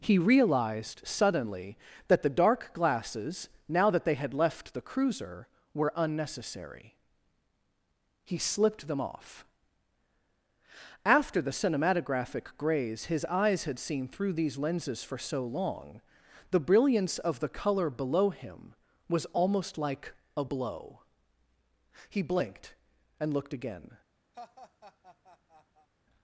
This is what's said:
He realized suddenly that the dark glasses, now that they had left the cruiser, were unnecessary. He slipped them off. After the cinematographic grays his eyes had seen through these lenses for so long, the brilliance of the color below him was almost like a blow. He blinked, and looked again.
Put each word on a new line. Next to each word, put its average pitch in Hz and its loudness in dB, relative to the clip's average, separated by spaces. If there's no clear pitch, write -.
He 202 4
realized 156 4
suddenly 110 0
that - 6
the 147 4
dark 180 4
glasses, 135 -2
now 185 4
that 175 2
they 156 2
had 127 -4
left 156 0
the 123 -6
cruiser, 110 -4
were 151 2
unnecessary. 143 -6
He 175 -6
slipped 208 0
them 143 -4
off. - -10
After 233 4
the 135 -2
cinematographic 143 -2
grays 139 -2
his 160 -2
eyes 190 0
had 131 -6
seen 135 -6
through 196 -4
these 156 -2
lenses 147 -4
for - -8
so 131 -4
long, 117 -6
the 185 2
brilliance 202 4
of 160 -2
the 143 -4
color 196 0
below 135 0
him - -12
was 165 0
almost 190 0
like 143 -6
a 143 0
blow. 123 -6
He 202 -2
blinked, 139 -4
and 151 -2
looked 139 -4
again. 117 -10